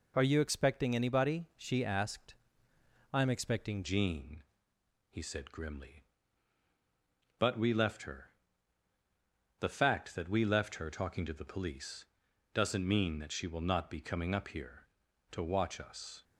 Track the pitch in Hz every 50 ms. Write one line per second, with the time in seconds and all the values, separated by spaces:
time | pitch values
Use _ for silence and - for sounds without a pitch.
0 | _ _ - 131 131 135 143 147 147 - - - - 139 131 - 139 123 120 117
1 | 123 123 123 131 135 143 156 170 165 _ _ _ - - 127 127 120 107 98 98
2 | 104 110 - - _ - - _ _ _ _ _ _ _ _ _ _ _ _ _
3 | _ _ - 139 135 131 123 - - - 117 104 - - 104 98 87 80 95 101
4 | 101 92 85 73 69 69 71 78 - _ _ _ _ _ _ _ _ _ _ _
5 | _ _ _ 87 82 - - 73 71 - - - 82 78 73 69 67 69 - 73
6 | _ _ _ _ _ _ _ _ _ _ _ _ _ _ _ _ _ _ _ _
7 | _ _ _ _ _ _ _ _ 110 123 127 113 110 120 113 110 110 104 - -
8 | - - 69 69 - - _ _ _ _ _ _ _ _ _ _ _ _ _ _
9 | _ _ _ _ _ _ _ _ _ _ _ _ - 92 - - 143 139 113 -
10 | - - - 95 85 87 101 113 113 101 104 107 104 - - - 82 78 - -
11 | 95 87 - - 85 78 80 - - - - 98 92 85 67 67 - - - -
12 | - _ _ _ _ _ _ _ _ _ _ 113 104 - - 101 90 92 104 104
13 | 95 85 78 76 76 73 - - - 87 80 82 82 90 92 85 78 - - 80
14 | - - 95 87 85 90 98 98 - - - 80 65 62 - - _ _ _ _
15 | _ _ _ _ _ _ - - 85 82 92 98 90 82 - - - - - -
16 | - - - - _ _ _